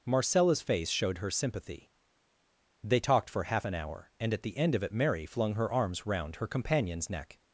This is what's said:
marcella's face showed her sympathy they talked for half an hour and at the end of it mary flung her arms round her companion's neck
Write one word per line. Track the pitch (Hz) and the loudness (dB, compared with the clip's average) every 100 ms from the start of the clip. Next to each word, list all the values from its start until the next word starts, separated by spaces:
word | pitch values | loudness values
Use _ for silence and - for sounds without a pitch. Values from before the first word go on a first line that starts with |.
marcella's | - 131 - 185 180 156 | 2 2 4 4 6 4
face | - 98 82 | 2 0 0
showed | - 95 90 | 0 0 0
her | 98 | -4
sympathy | - 131 95 - 78 _ _ _ _ _ _ _ _ _ _ | -2 -2 -4 -10 -14 _ _ _ _ _ _ _ _ _ _
they | 107 123 | 2 2
talked | - 127 - | 6 2 4
for | 101 | -6
half | 90 113 | 0 0
an | 104 | 0
hour | 87 76 80 - _ | -4 -6 -8 -14 _
and | 113 | -2
at | 107 | -2
the | 113 113 | -4 0
end | 165 | 0
of | 113 | 2
it | 95 | 0
mary | 110 147 85 | 0 0 0
flung | 78 120 107 | -4 -2 0
her | 104 113 | 0 0
arms | 127 101 90 | 0 0 -2
round | 104 95 78 | -2 -2 -2
her | 82 113 | -6 -4
companion's | 135 - 156 95 85 - | -4 0 0 0 -4 -6
neck | 85 - - _ | -8 -8 -20 _